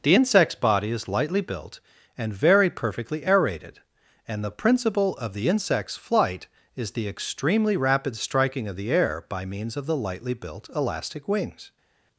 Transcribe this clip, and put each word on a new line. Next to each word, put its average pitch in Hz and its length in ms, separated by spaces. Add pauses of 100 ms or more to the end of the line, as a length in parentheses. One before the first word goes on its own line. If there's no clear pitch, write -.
The 156 120
insect's 208 420
body 107 360
is 117 180
lightly 147 320
built - 400 (360)
and 110 160
very 175 360
perfectly 127 560
aerated, 151 540 (480)
and 107 160
the 104 80
principle 208 680
of 104 160
the 104 160
insect's 156 480
flight 113 500 (280)
is 117 180
the 107 160
extremely 208 680
rapid 135 400
striking 131 520
of 92 100
the 101 140
air 110 360
by 95 180
means 101 300
of 139 120
the 160 100
lightly 110 360
built 90 420
elastic 123 520
wings. - 440 (480)